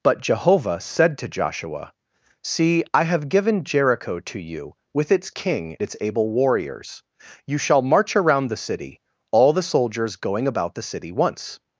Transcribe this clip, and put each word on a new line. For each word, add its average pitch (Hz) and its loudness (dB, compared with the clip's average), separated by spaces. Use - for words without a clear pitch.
But 127 2
Jehovah 113 2
said 160 2
to 113 -8
Joshua, 78 -6
"See, 165 2
I 156 4
have 160 -2
given 196 2
Jericho 123 2
to - -10
you 80 -8
with 151 0
its 185 2
king 90 -4
its 104 -6
able 107 0
warriors. 107 -2
You 143 -4
shall 143 4
march 160 2
around 143 2
the 110 -2
city, 82 -10
all 127 6
the 175 0
soldiers 113 -2
going 110 -2
about 92 -2
the - -10
city 85 -10
once. - -4